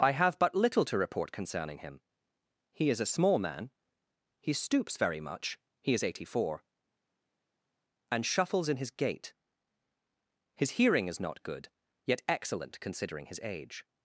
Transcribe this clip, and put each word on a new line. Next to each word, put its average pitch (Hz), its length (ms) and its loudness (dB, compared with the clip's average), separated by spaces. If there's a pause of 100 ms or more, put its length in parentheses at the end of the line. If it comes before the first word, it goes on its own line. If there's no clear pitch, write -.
I 135 100 6
have 160 280 2
but 175 160 4
little 214 300 4
to - 120 0
report 90 340 0
concerning 80 460 -6
him. 69 240 -12 (720)
He 151 160 2
is 113 100 2
a 113 60 2
small 180 320 4
man. 85 320 -4 (720)
He 156 100 -2
stoops - 460 0
very 82 240 0
much - 380 -8 (200)
(he 135 140 2
is 113 80 2
eighty 87 240 -4
four), 82 380 -2 (1500)
and 117 160 0
shuffles 180 420 0
in 143 100 0
his 131 160 -6
gait. - 420 -4 (1200)
His - 260 -2
hearing 165 280 6
is 85 120 -6
not 85 240 -6
good, 71 240 -8 (380)
yet 123 240 2
excellent 87 500 -4
considering 82 460 -6
his - 160 -12
age. 82 440 -10 (180)